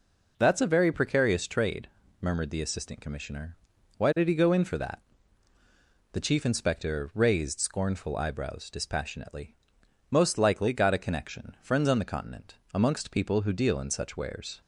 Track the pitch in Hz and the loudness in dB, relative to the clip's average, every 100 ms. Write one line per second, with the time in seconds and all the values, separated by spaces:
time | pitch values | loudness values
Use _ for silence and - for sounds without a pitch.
0 | _ _ _ _ 123 185 226 160 175 - | _ _ _ _ 2 4 2 4 4 2
1 | 135 139 127 90 - - 107 - - _ | 2 4 4 4 2 0 0 -2 -12 _
2 | _ _ 90 85 76 80 76 - - 76 | _ _ -2 0 0 -2 -4 -6 -8 -12
3 | 76 73 - 71 80 - _ _ _ _ | -8 -8 -8 -10 -10 -14 _ _ _ _
4 | 123 160 170 156 170 185 175 78 65 - | 2 4 2 4 4 4 2 -2 -6 -8
5 | _ _ _ _ _ _ _ _ _ _ | _ _ _ _ _ _ _ _ _ _
6 | _ - - 147 127 113 90 82 80 76 | _ -6 -2 -2 0 0 -2 -2 -4 -4
7 | 71 104 117 92 73 - - 98 95 95 | -6 2 2 2 -2 -4 -6 -2 -2 -2
8 | - 71 78 73 69 - - - - 80 | -4 -2 -4 -4 -8 -10 -12 -10 -4 -6
9 | 69 82 - 73 73 _ _ _ _ _ | -6 -12 -12 -12 -14 _ _ _ _ _
10 | _ 143 175 - 107 95 104 123 98 95 | _ 2 2 4 2 4 0 2 2 2
11 | - 80 - - - - - 135 143 123 | -2 -4 -6 -14 -16 -20 -4 0 2 2
12 | 90 71 58 60 - - _ 95 120 156 | 0 -6 -8 -14 -16 -20 _ 2 2 0
13 | - - 98 104 104 95 127 73 67 - | -4 -4 0 0 0 0 0 0 -4 -6
14 | - - 67 - - - | -6 -6 -8 -8 -12 -14